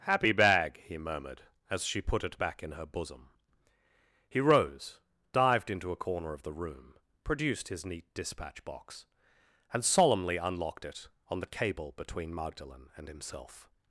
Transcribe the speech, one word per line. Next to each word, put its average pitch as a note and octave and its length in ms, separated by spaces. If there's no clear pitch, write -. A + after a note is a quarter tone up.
"Happy G2 260
bag!" F#2+ 520
he E2+ 140
murmured, D2+ 460
as F#2+ 140
she - 180
put - 220
it F#2 140
back E2+ 260
in D#2+ 100
her D#2+ 120
bosom. D2 440
He - 120
rose; B2+ 600
dived B2+ 380
into F#2 220
a F2 40
corner E2+ 380
of D2 100
the D#2 100
room; D2+ 420
produced D3 440
his F#2 180
neat F2 280
dispatch - 520
box; - 400
and A#2+ 140
solemnly G2 520
unlocked F2 480
it - 240
on F2+ 100
the F2+ 60
cable E2 500
between E2 380
Magdalen D2 640
and D2+ 100
himself. - 600